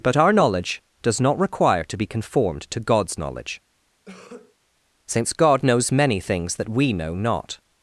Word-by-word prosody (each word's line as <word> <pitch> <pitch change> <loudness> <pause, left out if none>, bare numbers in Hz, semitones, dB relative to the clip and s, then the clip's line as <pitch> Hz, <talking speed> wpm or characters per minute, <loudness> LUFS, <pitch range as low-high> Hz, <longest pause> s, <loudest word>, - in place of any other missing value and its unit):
But 125 +3 +2
our 160 +7 +6
knowledge 95 - +2 0.2
does 115 0 0
not 140 +3 +2
require 185 - +2
to 105 - -9
be 110 - -2
conformed 110 +1 -3
to - - -4
God's - - 0
knowledge; 65 -2 -9 1.4
since 115 0 -1
God 145 -5 +4
knows 125 -2 +2
many 130 -7 +3
things 90 -2 -3
that - - -6
we 130 +1 +1
know 80 -2 -6
not. 110 +4 -4
115 Hz, 160 wpm, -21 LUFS, 95-135 Hz, 1.4 s, our